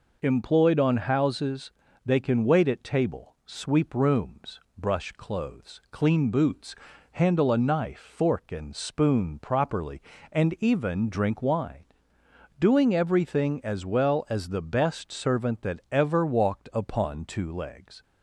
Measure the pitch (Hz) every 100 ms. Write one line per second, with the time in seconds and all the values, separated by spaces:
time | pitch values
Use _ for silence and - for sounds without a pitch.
0 | _ _ 143 131 - 160 165 156 135 120
1 | 101 135 139 127 139 135 - _ _ _
2 | - 135 139 123 113 175 151 120 - 139
3 | 120 69 - _ - - - 147 - 120
4 | 139 135 80 - - - _ - 101 92
5 | - - - 98 69 - - - _ -
6 | 151 165 135 120 151 - - - - -
7 | _ - 180 170 139 117 127 156 98 -
8 | - - 165 131 _ 82 73 - - -
9 | 151 127 87 76 - 131 143 98 76 71
10 | - - - 160 160 170 220 226 107 90
11 | 110 95 104 113 131 160 101 69 - _
12 | _ _ _ - - _ 180 277 262 175
13 | 170 180 175 143 143 147 110 101 92 117
14 | 139 147 - 113 87 95 80 113 160 -
15 | - - 135 127 120 113 98 85 _ 131
16 | 151 165 160 120 101 98 - 113 104 -
17 | 82 73 80 - 82 87 73 58 - -
18 | _ _